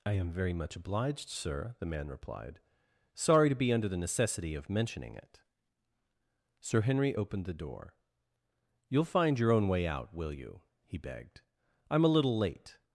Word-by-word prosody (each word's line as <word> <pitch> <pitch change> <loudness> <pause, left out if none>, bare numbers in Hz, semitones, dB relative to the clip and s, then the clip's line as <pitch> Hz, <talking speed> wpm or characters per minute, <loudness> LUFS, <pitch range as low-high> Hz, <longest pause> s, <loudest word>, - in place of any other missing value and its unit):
"I 105 - 0
am 90 -4 -2
very 90 +1 -2
much 85 -1 -6
obliged, 110 +11 -4
sir," 110 +13 -6
the - - -7
man 75 -3 -6
replied. 65 - -12 0.5
"Sorry 155 -2 +6
to 135 - +1
be 125 -2 +2
under 110 -3 +1
the 90 - -4
necessity 85 -2 -1
of 75 +4 -11
mentioning 110 +3 -3
it." - - -20 1.2
Sir 110 - +2
Henry 135 +3 +2
opened 100 -3 -4
the 90 - -6
door. 75 - -12 0.9
"You'll 145 +5 +3
find 165 -6 +3
your 115 0 +4
own 110 -3 +5
way 90 -2 +1
out, 70 -6 -6
will 80 -3 -6
you?" 65 -3 -13 0.2
he - - -10
begged. 65 -1 -13 0.5
"I'm 155 +2 +4
a 160 - +8
little 135 -8 +4
late." 100 -5 -4
105 Hz, 170 wpm, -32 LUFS, 85-130 Hz, 1.2 s, a